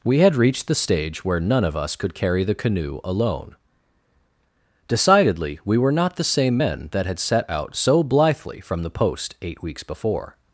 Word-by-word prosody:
We 130 +5 +3
had 190 -2 +7
reached 125 +2 +2
the 155 - +1
stage 80 - -1
where 90 -2 -1
none 125 +10 +1
of 80 -2 -2
us 75 -1 -4
could - - -5
carry 90 0 0
the 105 +2 -1
canoe 85 - -3
alone. 100 +6 -3 1.3
Decidedly 105 - +4
we 105 +3 +1
were 130 +3 +3
not 175 +4 0
the 170 - -3
same 130 -6 +2
men - - -2
that 95 -2 -2
had 95 -3 -6
set - - 0
out - - -5
so 165 - +4
blithely 145 -4 +1
from 90 -3 -5
the 85 - -6
post - - -3
eight - - -10
weeks - - -9
before. - - -5
110 Hz, 190 wpm, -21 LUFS, 85-140 Hz, 1.3 s, had